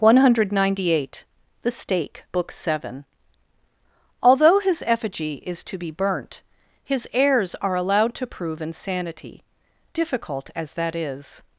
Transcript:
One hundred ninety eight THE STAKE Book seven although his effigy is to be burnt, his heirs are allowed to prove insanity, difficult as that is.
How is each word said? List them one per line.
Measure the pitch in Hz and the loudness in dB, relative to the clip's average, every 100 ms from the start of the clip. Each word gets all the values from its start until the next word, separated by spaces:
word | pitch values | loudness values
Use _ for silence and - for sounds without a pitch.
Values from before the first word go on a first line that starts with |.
One | 214 254 | 8 8
hundred | 269 233 202 | 8 4 2
ninety | 202 196 196 180 | 2 2 2 2
eight | 160 135 - - _ _ _ | 2 0 -12 -20 _ _ _
THE | 240 | -6
STAKE | 240 - 185 - - - | -6 -2 -2 -2 -10 -6
Book | 180 175 | -4 -4
seven | - - 156 120 127 143 _ _ _ _ _ _ _ _ _ _ _ | -6 -4 -2 -4 -12 -14 _ _ _ _ _ _ _ _ _ _ _
although | 247 262 302 392 | 4 6 6 6
his | 392 339 - | 2 -2 0
effigy | 233 214 - 151 147 | -2 -2 -4 -6 -6
is | - 175 | -8 -8
to | - 180 | -8 -8
be | 170 | -8
burnt, | 160 196 165 - - _ _ _ _ | -4 -2 -2 -8 -18 _ _ _ _
his | _ 262 - | _ -4 -2
heirs | 247 285 262 185 - | 0 2 2 0 -4
are | 196 | -2
allowed | 180 185 202 233 | -2 2 2 2
to | - 247 | -2 -10
prove | - 170 160 | -6 -6 -4
insanity, | 160 165 - 180 175 - 131 - _ _ _ _ _ | -8 -8 -6 -4 -4 -10 -16 -16 _ _ _ _ _
difficult | - 330 254 - 139 - - | -4 -2 -4 -4 -8 -6 -8
as | 156 | -6
that | - 165 165 | -4 -4 -2
is. | 151 135 143 - _ | -6 -6 -12 -20 _